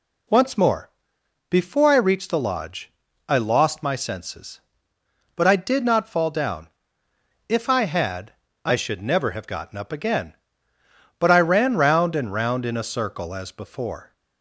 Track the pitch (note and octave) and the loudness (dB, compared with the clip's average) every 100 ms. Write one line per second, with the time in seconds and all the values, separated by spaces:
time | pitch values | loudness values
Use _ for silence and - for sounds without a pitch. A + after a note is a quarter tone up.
0 | _ _ _ A3 B3+ - E3 E2+ - _ | _ _ _ 2 2 2 2 2 -8 _
1 | _ _ _ _ _ F3+ F3+ C#4+ D4 C#4 | _ _ _ _ _ 0 0 2 4 6
2 | F#3+ F#3+ - D#3+ A2+ E2+ D#2+ - - _ | 4 0 -2 -2 -2 -4 -6 -12 -18 _
3 | _ _ - C#3 G#2+ A#2+ D3+ - D3 C3 | _ _ -2 0 2 2 2 0 -6 -6
4 | - F#2+ - - - - _ _ _ _ | -6 -8 -10 -16 -18 -20 _ _ _ _
5 | _ _ _ - F3 G3 F3+ C4+ A#3+ A3+ | _ _ _ 0 2 2 0 -2 2 0
6 | G#3+ E3+ D#3+ D3+ C3+ D#2+ E2 _ _ _ | 0 -4 -2 -2 -4 -6 -12 _ _ _
7 | _ _ _ _ _ A3+ B3 C4 G3 E3+ | _ _ _ _ _ -4 0 0 0 0
8 | A2+ F2+ G#2 _ _ _ - B2 - G2 | -2 -4 -12 _ _ _ -2 -2 -2 -6
9 | G#2+ F3+ B2 G2 - F2+ E2+ G#2 G#2 D3+ | -2 0 0 -6 -8 -10 -8 -12 -10 -8
10 | G#3 F#3+ E2 _ _ _ _ _ _ _ | -4 -4 -6 _ _ _ _ _ _ _
11 | _ _ E3+ F3 E3 F#3+ C4 G#3+ C#3+ D#3+ | _ _ 4 4 4 2 2 2 4 4
12 | F3 D#3+ A#2 G2+ A#2 B2+ A#2+ A#2 A2 - | 0 -2 -4 -2 -2 -2 -2 -4 -4 -4
13 | G#2 - E2+ F#2+ F#2+ - G2 - A2+ D#2+ | -6 -6 -8 -8 -10 -14 -14 -8 -8 -8
14 | - _ _ _ | -14 _ _ _